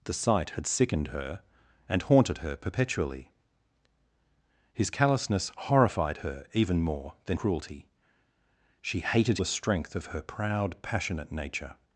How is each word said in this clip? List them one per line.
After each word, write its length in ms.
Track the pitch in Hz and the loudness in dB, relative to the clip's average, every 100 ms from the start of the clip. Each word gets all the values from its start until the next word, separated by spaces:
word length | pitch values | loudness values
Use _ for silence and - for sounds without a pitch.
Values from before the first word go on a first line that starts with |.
The 80 | - | -6
sight 380 | 92 - 101 76 | -2 2 2 2
had 140 | - | -6
sickened 440 | 76 - 127 80 73 | -4 2 2 2 -2
her 320 | 73 67 87 _ _ _ _ - | -4 -6 -10 _ _ _ _ -2
and 140 | 95 | -2
haunted 360 | - 139 110 - | 6 6 6 0
her 160 | 80 | -4
perpetually. 760 | 71 - - 127 - 73 65 - _ _ _ _ _ _ _ _ _ _ _ _ _ _ | -6 -4 -2 -2 0 -4 -4 -14 _ _ _ _ _ _ _ _ _ _ _ _ _ _
His 160 | - 101 | -2 -2
callousness 640 | - 139 135 - 101 - | 2 2 2 0 -2 -2
horrified 640 | - - 139 117 - 78 76 | -10 2 6 6 4 -2 -2
her 280 | 73 69 - | -6 -8 -4
even 280 | 113 98 87 | 0 2 2
more 320 | 80 71 69 - | 2 -2 -8 -14
than 120 | - | -6
cruelty. 540 | 87 107 82 - 73 - _ _ _ _ _ _ _ _ _ | -2 0 -2 -4 -16 -18 _ _ _ _ _ _ _ _ _
She 180 | - 92 | -6 -4
hated 400 | - 117 113 104 | 2 2 4 2
the 80 | 92 | 0
strength 500 | - - 92 - - | -2 0 0 -2 -8
of 120 | - | -8
her 140 | 78 | -10
proud, 600 | - - 104 104 101 - | -10 -6 -4 -2 -4 -6
passionate 500 | - 101 - 82 73 | -4 -4 -2 -6 -6
nature. 440 | 78 71 - 71 - _ | -8 -6 -8 -10 -16 _